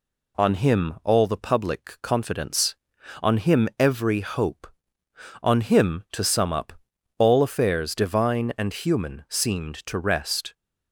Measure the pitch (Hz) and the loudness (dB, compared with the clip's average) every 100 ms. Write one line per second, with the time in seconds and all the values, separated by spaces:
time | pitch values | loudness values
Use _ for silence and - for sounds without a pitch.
0 | _ _ _ - 101 92 135 110 85 76 | _ _ _ 0 0 2 2 2 0 -4
1 | - 113 107 107 - 123 98 78 - - | 2 4 4 -2 0 -2 0 -6 -10 -16
2 | - 120 113 82 73 - - - _ _ | -4 -4 -2 -6 -4 -4 -4 -6 _ _
3 | - - 110 113 165 147 110 - 139 120 | -20 -4 0 2 4 2 2 2 0 2
4 | 113 104 101 - 95 - - _ _ _ | -2 -2 -4 -2 -2 -4 -20 _ _ _
5 | _ _ - - - 117 113 220 101 80 | _ _ -20 -4 0 0 4 4 4 -2
6 | - - 98 - 90 78 - - _ _ | -8 -6 -2 0 0 -2 -6 -20 _ _
7 | _ _ 113 127 139 - 113 85 78 - | _ _ 4 6 2 0 0 0 -4 -2
8 | 98 107 117 120 117 - 101 - 170 147 | 0 0 0 -2 -4 -4 -6 -4 -2 -2
9 | 78 69 - - 117 92 78 73 - 95 | -4 -10 -8 -4 -2 -2 -6 -10 -8 -4
10 | 95 82 - - - _ _ _ _ | -2 -2 -2 -8 -8 _ _ _ _